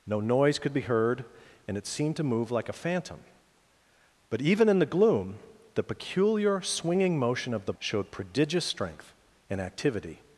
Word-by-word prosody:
No 105 Hz, +1 st, -1 dB
noise 135 Hz, +7 st, +3 dB
could 145 Hz, -1 st, -3 dB
be 140 Hz, -, 0 dB
heard 120 Hz, +1 st, +1 dB, 0.4 s
and 100 Hz, -, -4 dB
it 100 Hz, -, -8 dB
seemed 150 Hz, +1 st, -2 dB
to 165 Hz, -, -1 dB
move 115 Hz, -4 st, -1 dB
like 115 Hz, -3 st, -2 dB
a -, -, -5 dB
phantom; 170 Hz, +9 st, -4 dB, 1.1 s
but, -, -, -3 dB
even 210 Hz, +9 st, +5 dB
in 195 Hz, -2 st, +6 dB
the 160 Hz, -, +5 dB
gloom, 160 Hz, -, +3 dB, 0.4 s
the -, -, 0 dB
peculiar 205 Hz, 0 st, +1 dB
swinging 185 Hz, -3 st, +1 dB
motion 125 Hz, 0 st, -1 dB
of 105 Hz, -3 st, -5 dB
the -, -, -3 dB
showed -, -, -3 dB
prodigious 150 Hz, -, -1 dB
strength 95 Hz, -, -5 dB, 0.4 s
and 100 Hz, 0 st, -4 dB
activity. 95 Hz, +1 st, -4 dB
145 Hz, 170 wpm, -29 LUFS, 110-180 Hz, 1.1 s, in